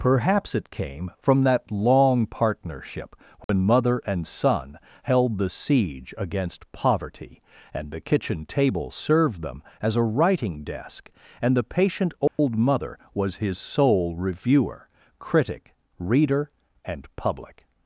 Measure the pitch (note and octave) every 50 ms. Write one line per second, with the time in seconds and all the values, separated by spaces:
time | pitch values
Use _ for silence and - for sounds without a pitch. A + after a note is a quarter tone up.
0 | - B2 C3+ B2 A2 E3+ G3+ G#3 - - - A2+ - _ - - F#2 C#2 C#2 D2
1 | F2 F2+ - _ _ - C3 C3+ C3+ C3 B2+ B2 _ - G#2+ G2+ G#2 A#2+ C3 C3+
2 | C#3 C3+ B2+ B2 A2+ - - - A#2 A2 G#2 _ - F2 D2 C2 - - - -
3 | - - - _ - - - - - - G2+ F#2+ F#2 G2+ A#2 B2+ A#2+ B2 B2 B2
4 | - - G2 F2+ D#2+ - - - - C#3 A#2 D#2 C2 C#2 D2+ - _ - - -
5 | _ - B2+ B2+ B2+ B2+ A2 F#2+ G2 F#2 - - - - D3 C3 G#2 D#2+ C2+ C2
6 | B1+ - - - G#2 E2+ F#2 F#2+ F#2 E2+ - - - _ - - - C3 A#2 F2+
7 | - D2+ - - - B1+ - _ _ _ _ - - _ - D2+ D2+ D2 D2 E2
8 | _ - D3+ C#3+ - - G2+ D#2+ D#2+ - - C#3+ C#3 C3+ G2+ E2+ C#2+ C2 - -
9 | - - D3+ D#3+ E3 C#3+ G2+ E2+ D#2+ C#2 B1+ C#2+ _ - - _ - A2+ G#2 A#2+
10 | A#2 A2+ G#2+ B2+ D#3+ F#3+ G3 - B2 G2 D#2+ D2+ D2 - D#2 C2+ - - - -
11 | _ - _ _ - - - - - B2 C3 B2 A2+ _ - F3 F#3 G3+ - -
12 | F#3+ E3+ - _ - D3+ _ - D3+ C3 A2+ G#2+ A#2 C3+ C#3 A#2+ - B1 - _
13 | - _ _ G2+ G2 G2 F#2 - A2 G2+ F#2 - - - - - C#3+ C3 G#2+ F#2
14 | F2 E2+ E2+ E2+ F2+ F#2+ F2 - - A#2 C#3 C#3+ A2 C#2+ A#1 - - _ _ _
15 | _ _ _ _ - - - E3 C3+ - D2 - _ _ _ _ _ _ _ _
16 | F2 F2+ A2+ C#3+ D#3 C3 C#3 C#3 D3 _ _ _ _ _ _ _ _ - F2 C#2+
17 | C#2+ - _ - - G#2+ E2 B1+ A1+ - - _ _ _ _ _ _